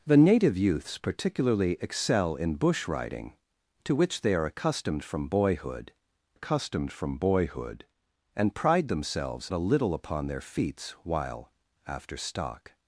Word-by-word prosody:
The 150 -1 +8
native 170 - +8
youths 95 -5 0
particularly 115 - 0
excel 80 -1 +1
in 80 -2 -2
bush - - +1
riding, - - -6 0.5
to - - +1
which 175 -1 +2
they 105 -4 +3
are 80 -4 +1
accustomed 75 -1 -2
from 75 -3 -5
boyhood 95 -10 0 0.4
accustomed 70 -2 -3
from 70 -3 -6
boyhood, 95 -9 -1 0.5
and 105 -1 +1
pride 170 +3 +3
themselves 70 -1 -4
a 90 - -1
little 105 - +2
upon 75 -2 -5
their 65 -2 -6
feats - - -5
while" 75 -7 -5 0.4
after - - -9
stock." - - -7
90 Hz, 135 wpm, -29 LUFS, 75-105 Hz, 0.5 s, The